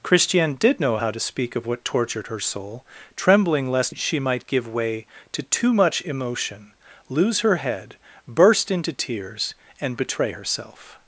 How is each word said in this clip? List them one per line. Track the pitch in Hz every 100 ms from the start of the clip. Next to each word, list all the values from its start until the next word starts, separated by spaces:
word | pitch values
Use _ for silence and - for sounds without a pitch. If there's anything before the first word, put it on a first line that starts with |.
Christiane | - 180 - 180 160
did | 135 233 -
know | 139
how | 110 113
to | 110
speak | - - 120
of | 120 117
what | 120
tortured | - 123 117 110 -
her | 110
soul, | - 101 101 120 _ - - -
trembling | - 202 185 147 131
lest | 131 123 -
she | - 151
might | 131 123 -
give | 131 117
way | 117 113 110 - - -
to | -
too | 135 - 240
much | 226 180 -
emotion, | 175 135 123 123 - 101 104 _ - - _
lose | 131 208 220
her | 220 170
head, | 131 101 110 - - - -
burst | 120 196 214 -
into | 180 165
tears, | 143 - 110 95 107 - - - -
and | 135 120
betray | 131 - 120
herself. | 95 95 - 110 - - -